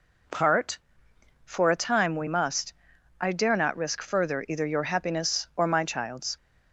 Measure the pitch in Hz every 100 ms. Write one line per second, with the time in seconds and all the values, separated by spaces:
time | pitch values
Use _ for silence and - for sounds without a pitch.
0 | _ _ _ - 160 175 - - _ _
1 | - _ _ _ - - 170 175 - 233
2 | 180 156 151 170 147 - - _ _ -
3 | _ _ 185 180 220 208 151 - 156 -
4 | - 196 165 139 - 156 151 151 147 180
5 | 175 165 - - - - 170 160 160 135
6 | 117 127 - - _ _ _